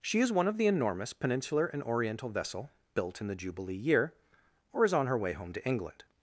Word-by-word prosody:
She 220 Hz, -, +2 dB
is 250 Hz, 0 st, +5 dB
one 180 Hz, -2 st, +4 dB
of 210 Hz, +1 st, 0 dB
the 225 Hz, -2 st, +5 dB
enormous 105 Hz, -, +1 dB
Peninsular 140 Hz, +5 st, +1 dB
and 145 Hz, -3 st, -6 dB
Oriental 115 Hz, 0 st, -1 dB
vessel 110 Hz, -, -5 dB, 0.2 s
built 90 Hz, +3 st, -3 dB
in 105 Hz, -, -4 dB
the 100 Hz, -, -4 dB
Jubilee 95 Hz, 0 st, -7 dB
year, 140 Hz, +12 st, +3 dB, 0.6 s
or 230 Hz, -, +5 dB
is 205 Hz, -, +3 dB
on 140 Hz, -5 st, +4 dB
her 130 Hz, 0 st, +2 dB
way 90 Hz, -5 st, -1 dB
home 90 Hz, 0 st, -10 dB
to -, -, -8 dB
England. 130 Hz, -2 st, -3 dB
125 Hz, 220 wpm, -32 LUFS, 100-165 Hz, 0.6 s, is